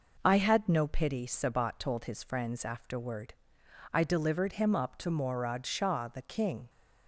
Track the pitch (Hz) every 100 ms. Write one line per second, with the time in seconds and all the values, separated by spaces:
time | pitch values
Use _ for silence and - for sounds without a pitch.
0 | _ - - 196 196 220 214 160 151 -
1 | 151 135 123 - 131 117 117 - 139 117
2 | - 107 - 131 120 120 113 117 - 127
3 | 120 110 120 - _ _ - - - 156
4 | 165 175 156 156 190 - 214 190 127 -
5 | 175 160 131 127 120 120 135 - 196 139
6 | 120 131 - - 214 113 123 _ _ _